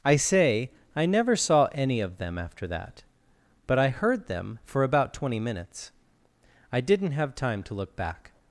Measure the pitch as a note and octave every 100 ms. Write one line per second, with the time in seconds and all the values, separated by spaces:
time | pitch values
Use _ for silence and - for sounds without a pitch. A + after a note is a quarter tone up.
0 | C#3 D3 - F#3+ D#3 G#2+ C3 _ _ C#3+
1 | E3 G#3 A#3+ A3+ - D3+ C#3 C#3+ C3+ A#2+
2 | F#2+ F#2 F2 F2 E2+ - F2+ E2 F#2+ -
3 | - _ _ _ _ _ - C3 C3+ B2
4 | A3 B3+ - F2+ G2 A2+ - C3+ C3 C#3+
5 | C3 - C#3 A2+ A#2 G2 E2+ - - _
6 | _ _ _ _ _ _ _ B2+ B2+ G3+
7 | F#3+ C#3+ D3 - B2+ G#2 - G2+ F#2+ -
8 | E2+ E2+ - _ _